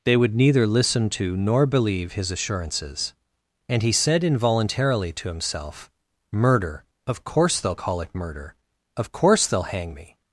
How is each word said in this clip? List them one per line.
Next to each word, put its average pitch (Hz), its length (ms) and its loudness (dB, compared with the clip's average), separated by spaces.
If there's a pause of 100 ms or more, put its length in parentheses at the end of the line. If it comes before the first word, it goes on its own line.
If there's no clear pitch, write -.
They 120 140 4
would 120 180 4
neither 131 300 4
listen 113 460 2
to 92 260 -2
nor 110 300 2
believe 104 460 0
his 92 180 -4
assurances; 82 800 -6 (560)
and 120 140 0
he 113 80 2
said 160 320 2
involuntarily 113 880 0
to - 160 -8
himself 80 640 -8 (400)
"Murder! 104 540 2 (200)
of - 180 -6
course - 360 0
they'll 92 160 -2
call 90 260 -6
it 82 160 -10
murder! 78 400 -10 (400)
of - 160 -6
course 208 360 4
they'll 98 280 -2
hang 85 180 -6
me!" 76 240 -18 (160)